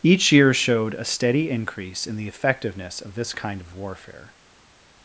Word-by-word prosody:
Each 185 +3 +6
year 140 -3 +8
showed 115 -4 +1
a 115 - -9
steady 130 +7 0
increase 100 -7 -6
in 115 - -8
the 105 0 -8
effectiveness 105 -7 -4
of 105 - -17
this 120 +2 -6
kind 100 -3 -8
of 90 0 -20
warfare. 95 -1 -15
110 Hz, 165 wpm, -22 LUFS, 100-130 Hz, -, year